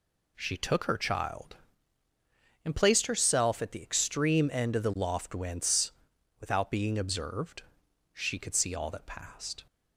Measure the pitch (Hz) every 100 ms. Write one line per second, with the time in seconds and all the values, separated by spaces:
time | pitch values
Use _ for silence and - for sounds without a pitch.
0 | _ _ _ - - - - 170 - -
1 | - 87 82 - - - _ _ _ _
2 | _ _ _ _ _ _ 160 156 202 226
3 | - 226 - 135 117 - 110 95 - -
4 | - 147 151 160 143 127 117 113 107 101
5 | 92 87 - 90 90 87 101 - - _
6 | _ _ _ _ 107 95 98 107 104 107
7 | 95 92 78 98 170 - - _ _ _
8 | _ - - 98 - - 92 87 80 -
9 | - - - - - - - _ _